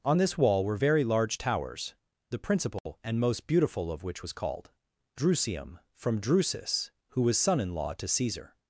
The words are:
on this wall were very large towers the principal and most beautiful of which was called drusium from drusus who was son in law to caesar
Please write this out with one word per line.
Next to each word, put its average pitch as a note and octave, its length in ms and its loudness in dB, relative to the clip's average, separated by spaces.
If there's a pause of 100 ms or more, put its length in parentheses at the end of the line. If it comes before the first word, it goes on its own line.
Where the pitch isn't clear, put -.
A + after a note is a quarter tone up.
on D3 140 4
this F#3 180 2
wall G2+ 300 4
were G#2 120 0
very C#3+ 280 4
large A2+ 360 0
towers D2+ 560 -4 (360)
the A#2+ 80 -4
principal A2 640 -4
and A2+ 160 -2
most A#2+ 280 0
beautiful C#3 440 0
of E2 140 -6
which F2+ 180 -8
was - 140 -10
called - 360 -8 (460)
drusium G2 600 -2 (160)
from A2+ 260 -2
drusus B2 680 -2 (200)
who B2+ 120 0
was A#2 160 2
son E3+ 240 2
in F2+ 120 -4
law D2 200 -4
to - 120 -10
caesar - 500 -4 (140)